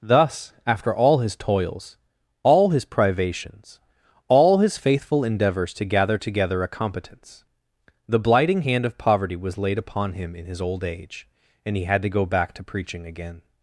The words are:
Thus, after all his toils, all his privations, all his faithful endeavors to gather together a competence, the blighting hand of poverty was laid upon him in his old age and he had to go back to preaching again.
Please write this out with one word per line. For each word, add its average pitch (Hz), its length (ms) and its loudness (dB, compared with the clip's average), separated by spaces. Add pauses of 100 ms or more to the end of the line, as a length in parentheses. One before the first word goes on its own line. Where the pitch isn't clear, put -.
Thus, 131 520 0 (120)
after 117 300 -2
all 135 240 4
his 113 160 -2
toils, 95 600 -4 (440)
all 180 300 6
his 143 140 0
privations, - 920 -2 (480)
all 160 300 6
his 202 220 2
faithful 139 440 0
endeavors 98 520 0
to 104 100 -6
gather 98 320 2
together 95 460 -2
a 90 40 -4
competence, - 760 -10 (640)
the 113 120 2
blighting 139 440 2
hand 123 260 -2
of 113 120 -8
poverty 95 360 0
was 92 240 -8
laid 98 180 -2
upon 101 360 -6
him 87 240 -10
in 85 100 -16
his 90 140 -10
old 92 240 -6
age 87 440 -12 (380)
and 104 100 -4
he 92 80 -4
had 98 180 0
to 104 60 -4
go 98 160 0
back 87 300 -2
to 95 80 -16
preaching 87 440 -10
again. 85 360 -14 (200)